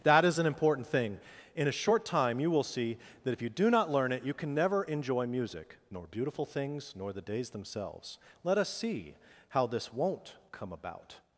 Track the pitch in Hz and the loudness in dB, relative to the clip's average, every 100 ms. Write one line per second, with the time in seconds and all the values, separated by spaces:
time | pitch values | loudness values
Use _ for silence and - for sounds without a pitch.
0 | 151 151 175 160 165 135 156 135 120 135 | 8 8 8 4 2 4 2 2 0 0
1 | 113 95 - - - 165 143 - - 220 | 0 -6 -14 -20 -12 -2 0 2 2 2
2 | 220 170 123 120 160 156 135 127 117 117 | 2 2 2 2 2 2 0 -2 -2 -4
3 | - - 131 117 120 110 214 233 175 143 | -12 -8 -6 -4 -6 0 4 4 4 2
4 | 127 127 127 147 151 147 185 196 170 151 | 2 -2 -4 -4 -2 0 2 0 -2 -4
5 | 131 123 123 123 117 82 78 - _ 92 | 0 0 0 -2 -2 -6 -14 -20 _ -12
6 | 82 110 139 151 147 147 139 147 - 95 | -8 -4 -4 -4 -6 -4 -4 -6 -10 -8
7 | 98 98 90 110 123 107 98 110 90 82 | -8 -8 -6 -6 -6 -10 -8 -6 -8 -10
8 | - - - - 175 202 196 - 226 143 | -16 -18 -20 -8 0 0 0 -2 -4 -6
9 | 76 - - - _ 135 120 117 - 117 | -8 -18 -20 -20 _ 0 0 -2 -6 -2
10 | 180 147 - - _ - 95 82 87 87 | -2 -2 -10 -20 _ -14 -12 -10 -12 -12
11 | - - _ | -18 -20 _